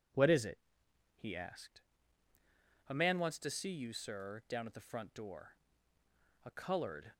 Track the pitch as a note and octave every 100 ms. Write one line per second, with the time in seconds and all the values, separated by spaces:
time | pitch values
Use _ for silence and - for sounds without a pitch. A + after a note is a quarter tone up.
0 | _ - C#3+ D#3+ G#2 - _ _ _ _
1 | _ _ A2 F2 F2+ - - - _ _
2 | _ _ _ _ _ _ _ _ - C3+
3 | F3 F3+ E3 - D3 - G3 E3+ A#2+ -
4 | - G2+ G2 A2 _ A#2+ A2+ A2 - A#2+
5 | G2 - G#2 E2+ - - _ _ _ _
6 | _ _ _ _ B2+ - - F#3 A2+ D2+
7 | G#2+